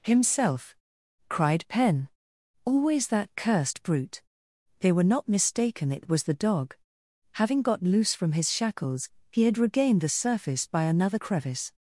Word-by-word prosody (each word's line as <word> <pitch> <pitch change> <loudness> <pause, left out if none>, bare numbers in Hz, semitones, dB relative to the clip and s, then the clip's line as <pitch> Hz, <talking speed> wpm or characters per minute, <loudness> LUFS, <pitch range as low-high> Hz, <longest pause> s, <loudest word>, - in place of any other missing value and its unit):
"Himself!" 235 - +2 0.5
cried 155 +1 +1
Pen; 185 - +1 0.6
"always 275 +1 +2
that 205 -4 -1
cursed 200 - -1
brute." 150 -7 -3 0.6
They 185 - +3
were 180 0 +3
not 235 +7 +2
mistaken 205 - +1
it 145 +4 -8
was 160 -4 +1
the 160 - -1
dog. 165 -4 -2 0.6
Having 265 +6 +1
got 220 -7 -1
loose 200 +4 +3
from 175 -4 -1
his 160 0 +1
shackles, 145 - -3 0.2
he 230 -1 +2
had 230 -1 +2
regained 235 -2 +3
the 155 - -1
surface 165 - -1
by 165 -1 -1
another 185 +7 +1
crevice. 145 -12 -4
195 Hz, 145 wpm, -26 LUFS, 155-230 Hz, 0.6 s, They